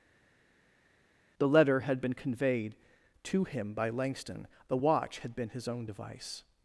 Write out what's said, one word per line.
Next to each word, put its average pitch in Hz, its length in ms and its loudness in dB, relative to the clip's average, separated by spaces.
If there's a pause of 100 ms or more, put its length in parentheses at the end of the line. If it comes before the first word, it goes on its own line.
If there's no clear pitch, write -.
(1400)
The 143 100 4
letter 139 320 8
had 131 200 0
been 127 140 -2
conveyed 120 640 -2 (460)
to 190 200 2
him 107 300 -4
by 110 160 -2
Langston, 113 580 -6 (220)
the 131 80 2
watch 131 440 2
had 120 160 -10
been 117 140 -4
his 120 180 -8
own 120 200 -6
device. 107 580 -12 (220)